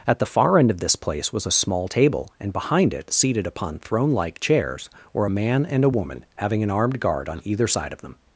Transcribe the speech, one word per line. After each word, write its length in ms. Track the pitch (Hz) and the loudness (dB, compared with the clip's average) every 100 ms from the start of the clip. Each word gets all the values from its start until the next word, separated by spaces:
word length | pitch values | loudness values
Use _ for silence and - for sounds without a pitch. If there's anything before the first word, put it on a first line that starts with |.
| - | 0
At 120 | 120 | 0
the 60 | |
far 320 | - 113 143 185 | 0 2 4 6
end 140 | 123 | 4
of 80 | 92 | 2
this 160 | 85 | -2
place 360 | - - 76 - | -2 -4 -4 -4
was 140 | 107 | -4
a 60 | 95 | -2
small 360 | - - 90 92 | -2 0 -2 -2
table, 440 | 117 143 69 - _ | 2 2 2 -8 _
and 140 | 101 | -6
behind 400 | 95 - 160 165 | -6 0 2 2
it, 180 | 67 - | 0 -4
seated 340 | - 131 113 90 | 0 2 0 -4
upon 340 | - 87 80 | -6 -6 -6
throne 340 | - 110 143 | -2 0 2
like 260 | 120 85 - | 0 -2 -4
chairs, 500 | - 147 69 67 - - - | 0 2 0 -8 -14 -20 -8
were 120 | - | -2
a 60 | 104 | 0
man 360 | 101 110 131 147 | 0 2 0 0
and 180 | 135 | 2
a 60 | 139 | 2
woman, 360 | 120 73 64 - | 2 -4 -10 -16
having 280 | - 101 107 | -6 -2 0
an 80 | 104 | 0
armed 280 | 101 120 127 | 2 0 0
guard 300 | 98 73 69 | -2 -2 -4
on 120 | 80 | -8
either 240 | 101 104 113 | -6 -2 0
side 260 | 98 71 | 0 -4
of 80 | - | -10
them. 160 | - - _ | -16 -20 _